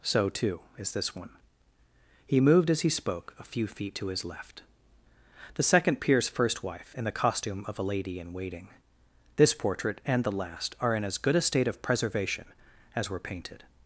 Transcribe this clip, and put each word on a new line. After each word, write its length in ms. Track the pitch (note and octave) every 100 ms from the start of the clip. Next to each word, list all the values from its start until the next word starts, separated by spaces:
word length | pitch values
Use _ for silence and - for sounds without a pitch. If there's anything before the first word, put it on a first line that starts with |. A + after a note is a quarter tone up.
"So, 280 | - A#2 G2
too, 320 | - A2 F2 - -
is 140 | G2
this 220 | G#2 -
one;" 220 | F#2 E2 - _ _ _ _ _ _ _ _
he 140 | - C3+
moved 320 | C3+ E3+ E3
as 100 | D#3
he 80 | D#3+
spoke 460 | - - F2+ - -
a 60 |
few 240 | - A#2+ G#2+
feet 300 | - G2+ -
to 120 | G2
his 160 | F#2
left. 380 | F2 D#2 - - - _ _ _ _ _ _ - -
"The 80 | -
second 380 | D3 F3+ E3+ C#3+
peer's 280 | - C3 -
first 340 | - A#2 -
wife 320 | F#2+ E2+ -
in 100 | -
the 140 | A2 -
costume 460 | A#2+ - A2 G2 G2+
of 120 | G#2
a 100 | G2
lady 320 | G2+ F#2+ F2+
in 140 | E2+
waiting. 340 | F2+ F#2 F2 F#2+ - _ _ _ _ _ -
This 180 | D3
portrait 480 | - G#2+ - A2 G#2
and 180 | - B2+
the 100 | A2
last 440 | G2 F2+ E2 - -
are 140 | B2
in 100 | A2
as 140 | G2+ -
good 180 | D3 E3
a 40 |
state 280 | - C3+ A#2+
of 140 | -
preservation 720 | - B2 A2 G#2+ F#2+ - - - - - -
as 140 | - G2
were 120 | F#2
painted." 440 | - F#2 - - - _